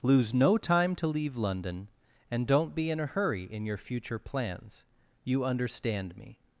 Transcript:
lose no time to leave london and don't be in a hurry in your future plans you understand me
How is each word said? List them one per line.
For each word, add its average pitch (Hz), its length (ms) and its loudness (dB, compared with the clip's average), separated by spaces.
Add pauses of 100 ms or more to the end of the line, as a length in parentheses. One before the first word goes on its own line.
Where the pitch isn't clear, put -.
lose 123 300 6
no 139 240 6
time 175 380 2
to - 100 -2
leave 151 320 -2
london 95 500 -2 (440)
and 120 160 0
don't 147 260 4
be 160 160 -2
in 160 100 -4
a 156 60 -4
hurry 139 380 -2
in 107 240 -6
your 107 100 -2
future 120 400 -6
plans 107 680 -8 (400)
you 127 220 0
understand 113 720 -2
me 107 220 -18 (200)